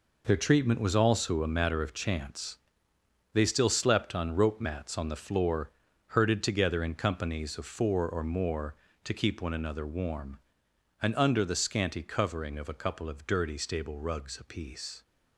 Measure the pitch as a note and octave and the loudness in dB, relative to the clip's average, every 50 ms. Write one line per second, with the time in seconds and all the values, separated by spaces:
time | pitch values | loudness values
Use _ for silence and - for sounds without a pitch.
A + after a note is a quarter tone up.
0 | _ _ _ _ _ - G2+ - - - D3 D3 C3+ A#2 A#2 - A2 F#2+ F2+ G#2+ | _ _ _ _ _ 2 2 2 6 4 4 4 6 2 0 2 2 2 6 6
1 | A2 A#2 A#2 - - - F2 D#2 D#2 D#2+ D#2+ E2 E2+ E2 E2 D#2 D#2 D#2 - - | 6 6 6 4 2 0 0 0 0 0 0 2 2 2 2 0 -2 -4 -6 -6
2 | - A2 F#2 D2+ C#2 C2+ - - - - - _ _ _ _ _ _ _ _ _ | -4 -2 -2 -2 -4 -8 -10 -10 -10 -10 -12 _ _ _ _ _ _ _ _ _
3 | _ _ _ _ _ _ _ A2 A2 G2+ - - B2 A2 - - - B2+ A2+ G2+ | _ _ _ _ _ _ _ 2 2 4 2 2 2 2 2 2 4 4 4 4
4 | - - - F2+ E2+ E2 E2 F2+ G#2+ A2 G#2+ - A2+ D#2+ D2 C#2+ D2+ - - F#2 | 2 -2 -4 -2 -2 0 4 4 4 4 4 0 -6 -4 -4 -6 -10 -8 -6 -4
5 | E2 D#2 D2+ - - - G2+ F#2+ F2+ E2+ E2 D#2+ D2 - _ _ _ _ _ _ | -4 -4 -4 -6 -6 -2 0 2 2 2 0 0 -4 -8 _ _ _ _ _ _
6 | _ _ - A#2+ A2 G#2 A2 G2+ - - G2+ G2 G2 F2+ F2 E2+ E2 E2 E2 - | _ _ 4 4 6 6 4 2 0 -2 2 2 2 2 2 0 -2 -2 -4 0
7 | - G#2+ F#2 - F2+ E2 D#2+ D#2 D#2 D2+ - - D#2+ - - - A#2+ G#2+ G2 F2+ | 0 0 0 0 -4 -4 -2 -4 -6 -6 -8 -10 -12 -12 -4 -2 0 2 2 2
8 | E2+ - - E2+ D#2 D#2+ E2 F#2 F#2 E2+ D#2+ D2+ D2+ D2 - _ _ _ _ _ | 0 -2 -2 -4 -4 -2 0 0 0 0 0 -2 -4 -6 -10 _ _ _ _ _
9 | _ - G#2+ - - G#2+ - - F2+ E2+ E2 D#2+ D#2+ D#2 D2+ D2+ D2+ D2+ D#2+ F2+ | _ -8 -4 0 0 0 0 0 -4 -4 -2 -2 -4 -4 -4 -6 -6 -6 -4 -4
10 | F#2 E2+ D#2 D2 C#2+ C#2 C2+ - _ _ _ _ _ _ _ _ _ _ _ _ | -4 -4 -4 -6 -8 -12 -14 -16 _ _ _ _ _ _ _ _ _ _ _ _
11 | - G#2+ A2+ C#3+ C#3 C#3 B2+ A2 G2+ F2 F2 - - - - A2 F#2+ E2+ - E2+ | -2 0 2 2 2 4 4 2 2 2 0 -2 -2 -2 0 0 0 0 -2 -6
12 | D#2 - - - G#2+ F2 E2+ D#2+ D#2 D2 C#2+ D2 D2 - D2+ - - F#2 F2 - | -10 -4 0 0 0 0 -2 -6 -6 -6 -6 -8 -8 -8 -10 -6 -6 -6 -6 -4
13 | E2 D#2+ D2 D2 - - G2+ F2+ E2+ D2+ D2+ D2 - - F2 D#2+ D2 D2+ D2+ D2 | -8 -8 -8 -10 -4 -2 0 0 0 -2 -4 -8 -6 -4 -4 -6 -4 -6 -8 -6
14 | D#2 E2 D#2+ D2+ C#2+ C#2 - - - _ - F#2 D#2 C2+ C2 - - - - - | -4 -4 -4 -4 -6 -10 -14 -14 -14 _ -12 -12 -12 -12 -12 -12 -12 -14 -14 -16
15 | _ _ _ _ _ _ _ | _ _ _ _ _ _ _